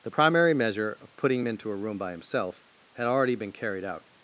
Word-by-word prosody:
The - - -8
primary 165 +2 +6
measure 110 -5 0
of - - -23
putting 130 -3 +2
him 120 - -1
into 110 -1 -5
a 105 - -3
room 105 +1 -5
by 95 -2 -5
himself 85 -1 -5 0.3
had 120 - -3
already 125 0 +3
been 105 -3 -8
carried 95 -1 -5
out. - - -8
115 Hz, 225 wpm, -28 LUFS, 100-130 Hz, 0.3 s, primary